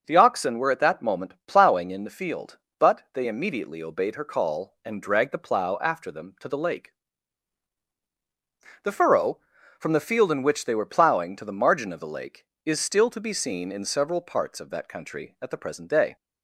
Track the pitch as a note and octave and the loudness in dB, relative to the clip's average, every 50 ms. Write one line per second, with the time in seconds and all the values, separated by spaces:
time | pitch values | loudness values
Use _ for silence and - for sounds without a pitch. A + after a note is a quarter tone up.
0 | _ - D3+ F3 G#3 - - - - C#3 A#2 A#2 C3 C3+ B2+ - D3 D#3+ F#3+ - | _ 4 6 6 6 6 4 0 -4 -4 -2 -2 0 0 0 2 2 0 0 0
1 | - A2+ G2 F2 F#2 - - _ _ - - - G3 E3 G#2 F2+ F2 F2+ F#2 G2 | -2 -2 -2 -2 -4 -12 -14 _ _ 4 6 6 8 8 6 2 0 -4 -8 -8
2 | G#2 G#2 - - F#3+ E3+ B2 D2+ - - - _ _ _ _ _ D3+ E3+ A3 - | -10 -12 -10 -8 -6 -6 -6 -8 -8 -12 -18 _ _ _ _ _ 4 4 4 2
3 | _ _ _ C3+ B2+ A#2 G#2+ A#2+ E3+ G#3+ D#3 G#2+ E2 - D#2 D#2+ D#2+ D#2+ D#2+ F2+ | _ _ _ -4 -4 -4 -4 -4 -4 -4 -4 -6 -8 -8 -10 -10 -10 -8 -4 -2
4 | F#2 G#2 A2 C#3 D3+ - - C3 G2 D#2+ D2+ D#2 F#2+ _ _ _ _ A#2+ G#2+ G2 | -2 -2 -2 -6 -12 -6 -2 -2 0 0 -2 -4 -6 _ _ _ _ -12 -10 -10
5 | - F#2 G2+ G#2+ B2+ C#3 - E3+ - - A#2+ G2 F2+ F2+ G2 - - D#3+ E3 - | -4 0 2 2 2 0 -4 -10 -4 -2 -2 -2 0 -2 -4 -2 -2 -4 -4 -4
6 | - F#2 D2+ D#2 E2 F#2 _ _ - C3+ C#3+ C#3 D#3+ F3 - - - _ _ _ | -10 -14 -14 -14 -16 -16 _ _ -8 -8 -6 -4 -4 -4 -6 -6 -10 _ _ _
7 | _ _ _ _ _ _ _ _ _ _ _ _ _ _ _ _ _ _ _ _ | _ _ _ _ _ _ _ _ _ _ _ _ _ _ _ _ _ _ _ _
8 | _ _ _ _ _ _ _ _ _ _ _ _ _ - - _ _ G3+ G3+ - | _ _ _ _ _ _ _ _ _ _ _ _ _ -20 -20 _ _ -8 0 2
9 | F4+ D4+ D#3+ F#2 D#2+ - - _ _ _ _ _ _ - _ _ - D#3+ D#3+ D3+ | 4 6 6 4 4 0 -4 _ _ _ _ _ _ -20 _ _ -2 0 0 0
10 | - - A3+ A#3 G#3+ F3 D#3 C3+ B2+ D3 D3 - - - A#2 G#2+ G#2 _ - - | 0 0 2 2 4 4 2 0 0 0 0 0 -2 -2 -2 -2 -2 _ 4 4
11 | E3+ D#3 B2 F#2 E2+ F2 G2 - A2 G2+ G2 G2 A#2 D3+ F#3+ D3+ A#2 F#2+ E2+ D2+ | 6 6 6 2 0 -4 -8 -12 -10 -10 -4 2 2 2 2 2 -2 -8 -8 -8
12 | E2 D#2 D2+ C2 B1+ C#2+ - - _ _ _ _ _ D#3 D#3 D3+ - - - G3 | -10 -10 -8 -10 -10 -12 -16 -20 _ _ _ _ _ -4 -4 -4 -4 0 2 2
13 | A3+ A#3+ A#3 A3 G#3 A3+ G3 - - C3 G2 F2 F2 F#2+ G2 G#2 G2+ F#2+ - C#3+ | 2 2 0 -6 -8 -6 -6 -6 -6 -6 -6 -6 -6 -6 -6 -8 -8 -4 -2 -2
14 | C#3+ D3+ F3 F3 F3 - - A#2 D#2 - - - E2 C#2+ E2+ E2 - - - F2+ | -2 -2 -2 -6 -6 -4 -4 -4 -4 -4 -8 -16 -12 -10 -10 -10 -10 -10 -14 -14
15 | D#2+ - - C#2+ - - _ _ - - - - - F2 D#2 - E2+ E2+ D3 D#3 | -12 -10 -12 -12 -12 -12 _ _ -12 -12 -12 -10 -10 -10 -10 -10 -8 0 2 2
16 | A#2 B1+ C2 _ _ _ _ _ | 2 0 -4 _ _ _ _ _